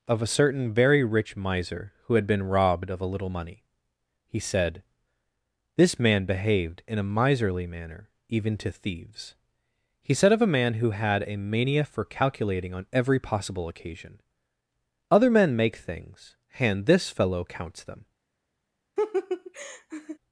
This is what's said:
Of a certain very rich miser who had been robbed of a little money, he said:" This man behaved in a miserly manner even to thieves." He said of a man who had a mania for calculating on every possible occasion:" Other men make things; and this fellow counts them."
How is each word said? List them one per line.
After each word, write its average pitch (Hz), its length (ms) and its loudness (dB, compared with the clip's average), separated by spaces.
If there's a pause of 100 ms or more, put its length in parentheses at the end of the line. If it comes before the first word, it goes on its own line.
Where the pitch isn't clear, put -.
Of 117 140 0
a 113 60 -2
certain 135 460 0
very 135 300 4
rich 110 320 -2
miser 92 580 -4 (100)
who 120 120 0
had 104 100 4
been 101 180 0
robbed 95 460 2
of 92 120 -8
a 95 40 -4
little 95 240 -6
money, 85 340 -10 (640)
he - 140 -6
said:" 87 440 -2 (920)
This 180 240 4
man 107 260 4
behaved 95 640 -2
in 110 100 -4
a 104 60 -2
miserly 104 640 0
manner 85 420 -14 (180)
even 107 300 -2
to 104 140 -6
thieves." - 640 -10 (680)
He - 120 -2
said 196 180 4
of 226 100 4
a 233 60 4
man 123 280 2
who 113 160 0
had 104 360 0
a 104 100 -6
mania 120 480 0
for - 180 -8
calculating 95 720 -2
on 92 180 -10
every 127 280 2
possible 95 500 -6
occasion:" 85 520 -14 (880)
Other 208 200 8
men 202 260 6
make 113 200 2
things; - 600 -14 (240)
and 101 260 0
this 175 240 4
fellow 92 360 -2
counts - 380 -14
them." 95 220 -18 (2250)